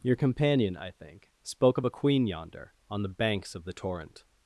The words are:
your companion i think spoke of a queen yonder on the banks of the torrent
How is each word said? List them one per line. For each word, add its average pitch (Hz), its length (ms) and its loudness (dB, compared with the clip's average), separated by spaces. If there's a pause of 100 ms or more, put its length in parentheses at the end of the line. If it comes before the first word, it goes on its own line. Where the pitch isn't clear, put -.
your 123 120 4
companion 131 600 2
i 92 140 -12
think 87 400 -20 (140)
spoke - 340 4
of 127 100 -2
a 123 60 0
queen 139 380 2
yonder 82 480 -8 (160)
on 101 120 -2
the 98 60 -2
banks 101 460 -2
of 87 100 -12
the 90 80 -8
torrent 87 520 -8 (200)